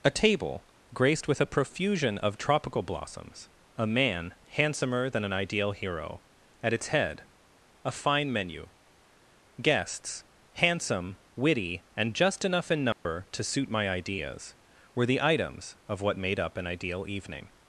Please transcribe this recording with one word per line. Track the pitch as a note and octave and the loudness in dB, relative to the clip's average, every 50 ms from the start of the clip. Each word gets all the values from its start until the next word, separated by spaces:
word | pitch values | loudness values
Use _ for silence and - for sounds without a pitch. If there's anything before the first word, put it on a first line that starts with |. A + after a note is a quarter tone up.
| - | 2
A | C#3+ | 2
table, | - - - A3 G#3 C#3+ F2+ D2 C2 - - - _ _ _ _ - | 2 6 6 6 6 4 0 -4 -4 -8 -10 -16 _ _ _ _ 2
graced | - B2+ C#3 D#3 D3+ - | 4 4 4 4 2 2
with | - C#3 - | 0 2 2
a | C#3+ | 2
profusion | - - D3 C3+ - - - F3+ G3+ G#3 E3+ D3 A#2 G2+ | 2 2 0 0 0 -2 -2 0 0 2 2 2 0 0
of | G2+ - G#2 G2+ | 2 0 0 0
tropical | - - - D3 D3+ - - - A#2+ | 0 2 4 4 4 2 0 -4 -2
blossoms, | F#2+ - F2+ D2+ D#2 - - - - - - - - - - _ - _ _ | -2 -2 -6 -6 -6 -10 -12 -12 -14 -14 -16 -18 -20 -20 -20 _ -20 _ _
a | - A2+ | -2 0
man, | G#2+ A2 B2 C3+ B2 F#2 F2 E2+ F2 - - - | 2 4 4 4 4 2 -2 -6 -8 -10 -14 -20
handsomer | - - - D3 D3+ D3 - C#3+ B2+ B2 B2 B2+ C3 | -6 0 0 0 2 2 0 0 0 2 0 0 0
than | - A2+ G#2 | 0 0 0
an | G2+ F#2+ | 0 0
ideal | F#2+ G2 F2+ G#2+ G2+ G2+ G#2 | -2 -2 0 0 0 0 0
hero, | G2+ - G2 F#2+ F2 D#2 - E2 E2+ - - _ - _ - _ _ _ - | 0 -4 -6 -4 -4 -4 -6 -8 -10 -14 -16 _ -20 _ -20 _ _ _ 0
at | A2+ | 0
its | A2+ A2+ - | 0 0 -2
head, | - - D3 A2 D#2 D2+ - - - - _ _ _ _ _ _ _ _ _ _ | 0 0 0 0 0 -4 -8 -14 -20 -20 _ _ _ _ _ _ _ _ _ _
a | C3 | -8
fine | - - - D3 C#3+ C#3+ D3 C#3+ | -6 0 0 2 2 2 2 0
menu, | A#2+ G#2+ F#2+ F2 D#2+ D2 E2+ - - _ _ _ _ _ _ _ _ _ _ _ _ _ _ _ _ - | 0 -2 -2 -2 -6 -10 -12 -16 -20 _ _ _ _ _ _ _ _ _ _ _ _ _ _ _ _ 0
guests, | A#2+ D#3 C#3+ G#2+ - - - - - - - - - _ - _ - - _ | 2 2 2 2 0 -4 -8 -10 -10 -10 -12 -12 -14 _ -20 _ -20 -18 _
handsome, | - F3 F3 F3 E3 - - A#2 F#2 F2 F#2 G2+ - - _ _ | 2 4 4 4 0 0 0 0 0 0 -4 -8 -12 -18 _ _
witty | A#2 B2+ D#3 D#3 A#2+ F#2+ E2+ F2 F2+ - _ - | 0 2 2 2 2 0 -4 -6 -8 -10 _ -2
and | A2+ A2 A2+ G#2+ | -2 -2 0 2
just | - E3+ F#3+ - - - | 2 2 2 2 0 -2
enough | F#3+ F3+ F3 - - | 0 0 0 0 0
in | E3+ D3+ | 0 2
number | C#3 A#2+ G#2+ _ _ E2+ D#2+ F2 - - | 2 0 0 _ _ -6 -6 -6 -8 -8
to | - - A2 | -8 -6 -4
suit | - - C#3 C3+ F#2+ | -2 -2 -2 -2 0
my | A2 A2 G#2 G2 | 0 0 2 2
ideas, | F#2 F2+ F2 G2 G2 F#2+ D2 C2+ - - - - - - _ _ - - - - _ | 0 -2 -2 -4 -6 -6 -6 -8 -8 -12 -14 -18 -18 -20 _ _ -20 -20 -20 -8 _
were | B2 B2 | 0 2
the | A#2 C3 B2+ | 4 4 2
items | C#3 D3+ E3 B2+ F#2 C#2+ A#1+ - - - - - _ | 4 2 2 2 0 -4 -6 -10 -14 -16 -18 -16 _
of | - G#2+ F#2 | -6 -6 0
what | G2+ G#2 F#2+ | 0 0 0
made | F#2+ F#2+ F#2 G2+ - | 0 0 0 0 0
up | F2 E2 - | -2 -4 -4
an | F#2+ F2+ | -6 -6
ideal | F2 F2+ F2 - F2+ F2 F#2 F#2+ | -6 -6 -6 -6 -6 -6 -6 -6
evening. | G2 G2+ G2 - - D#2+ C2+ - - _ _ _ | -6 -8 -8 -8 -10 -12 -12 -14 -16 _ _ _